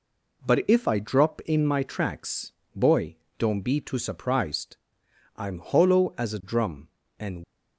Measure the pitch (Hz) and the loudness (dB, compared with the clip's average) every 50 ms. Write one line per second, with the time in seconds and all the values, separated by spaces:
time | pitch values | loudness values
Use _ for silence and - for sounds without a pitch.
0 | _ _ _ _ _ _ _ _ - 123 123 135 - - 226 233 - - 113 104 | _ _ _ _ _ _ _ _ 0 2 2 2 4 2 2 2 2 0 -2 -2
1 | 104 - - 131 147 156 - - - - 156 156 151 147 143 139 135 - - - | -2 0 2 4 4 2 0 -8 -4 -2 0 2 2 2 0 0 -2 -4 -2 -2
2 | 165 107 76 - - - - - - - _ _ _ _ _ 101 110 139 160 123 | -2 -2 -4 -8 -10 -10 -10 -10 -12 -14 _ _ _ _ _ 2 4 4 4 4
3 | 87 80 - _ _ _ _ _ 113 110 104 101 98 123 139 147 - - - 120 | 0 -4 -10 _ _ _ _ _ -2 0 0 -2 -2 -2 -2 -2 -4 -4 -6 -6
4 | - - 90 - - 127 131 131 95 78 73 - - _ - _ _ _ _ _ | -4 -6 -10 -6 -4 -2 0 0 -2 -2 -4 -8 -10 _ -18 _ _ _ _ _
5 | _ _ _ _ _ _ _ - 107 101 92 87 - - - 143 180 185 185 185 | _ _ _ _ _ _ _ -8 -8 -6 -6 -8 -8 0 4 4 4 6 4 2
6 | 185 - - - - 107 107 101 - - 117 117 113 95 78 71 76 _ _ _ | 2 0 -2 -6 -6 -4 -4 -8 -8 -2 -2 -2 -2 -2 -6 -10 -16 _ _ _
7 | _ _ _ _ 107 101 92 85 87 _ _ _ _ _ _ | _ _ _ _ -8 -8 -8 -10 -12 _ _ _ _ _ _